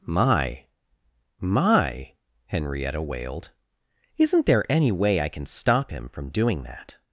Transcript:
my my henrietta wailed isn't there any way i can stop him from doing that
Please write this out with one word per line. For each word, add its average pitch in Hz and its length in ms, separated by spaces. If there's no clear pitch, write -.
my 82 600
my 92 720
henrietta 71 540
wailed 67 500
isn't 311 300
there 117 240
any 147 220
way 95 280
i 76 80
can 73 180
stop - 460
him 60 160
from 71 220
doing 101 340
that - 360